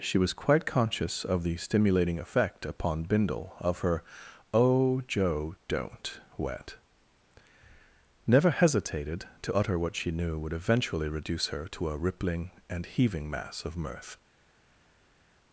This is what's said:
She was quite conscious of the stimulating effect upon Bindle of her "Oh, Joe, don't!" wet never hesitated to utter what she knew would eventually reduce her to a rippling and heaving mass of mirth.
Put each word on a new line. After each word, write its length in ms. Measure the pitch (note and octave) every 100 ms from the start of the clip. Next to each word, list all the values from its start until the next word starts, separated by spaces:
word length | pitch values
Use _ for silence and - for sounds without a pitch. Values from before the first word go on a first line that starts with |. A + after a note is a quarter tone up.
She 160 | - F#2+
was 160 | F#2
quite 320 | - - D3+
conscious 580 | - C3+ A2 - F2 -
of 200 | - F#2
the 140 | E2+ E2+
stimulating 600 | - G#2+ G#2 F#2 F2 E2+
effect 480 | E2+ B2+ F#2+ -
upon 380 | D2+ - E2+ D#2
Bindle 520 | E2+ G#2+ G2+ A#1+ F#2 -
of 220 | F2 F2
her 220 | F2+ D#2+ - - - - _
"Oh, 500 | A2 B2+ B2+ C3 C3
Joe, 560 | B2+ G2+ F#2 D2+ D#2 F2 -
don't!" 520 | D2+ A1 - - - - -
wet 400 | C2+ B1+ - - _ _ _ _ _ - _ _ - - - _ _ _
never 260 | - B2 E3+
hesitated 760 | - E3+ A#2 - D#2 D2 E2 - -
to 120 | -
utter 260 | G2 G#2 F2
what 180 | E2+ -
she 160 | F#2
knew 260 | E2 E2+ D#2+
would 140 | D#2
eventually 560 | E2 F2+ A#2 - E2+ D#2
reduce 380 | D#2 D2+ E2 -
her 200 | D2 D2+
to 200 | - E2
a 80 | D2+
rippling 540 | F2 - F#2 E2+ F2 - -
and 160 | F2
heaving 460 | E2+ - A#2+ F2+ D2
mass 340 | C#2+ - -
of 140 | D2+ E2+
mirth. 400 | D2 - - - _ _ _ _ _ _ _ _ _ _ _ _ _